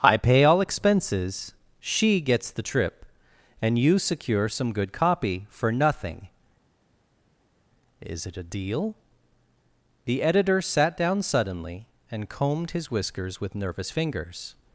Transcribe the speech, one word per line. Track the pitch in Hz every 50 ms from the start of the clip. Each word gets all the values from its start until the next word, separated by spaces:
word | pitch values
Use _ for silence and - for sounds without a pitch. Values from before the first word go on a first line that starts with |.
| -
I | 170 208
pay | 220 - 120 127 135 143
all | 147 165 185
expenses, | 196 - - - - 202 208 190 - - - 95 90 92 98 - - - - _ _ _ _ _
she | - - - - 214 220 208 180
gets | 147 131 120 113 - -
the | - -
trip, | - - - 131 98 82 - _ - - _ _ _ _ _ _ _ _ _ -
and | 113 113 120
you | 120 127 151 185 196
secure | - - 170 - - - 110 101 104
some | 110 - - 127 120
good | 107 104 98 95 -
copy | - 165 175 180 - - 101 90 92 104 -
for | - - - 113 113
nothing. | 127 147 151 139 - - 85 82 90 95 - _ _ _ _ _ _ _ _ _ _ _ _ _ _ _ _ _ _ _ _ _ _ _ _ _ _ _ _ _ _ _ _ _ _
Is | - - 85 82 -
it | 90 85
a | 95 87
deal?" | 85 - 101 92 95 104 139 202 220 214 _ _ _ _ _ _ _ _ _ _ _ _ _ _ _ _ _ _ _ _ _ _
The | - 120 131
editor | 117 160 170 196 190 190 190 190
sat | 180 - - 151 147 170 165
down | - 170 175 190 202
suddenly | 190 - - 127 107 95 92 87 82 85 87 95 113 _ _ _ _ _
and | 117 110 107 -
combed | - - 143 143 147 160 170 165
his | - 175 156 -
whiskers | 123 104 92 - - - 92 92 90 -
with | 104 95 -
nervous | 101 98 92 85 - 92 -
fingers. | - 160 160 156 123 90 78 87 87 - - - - _ _ _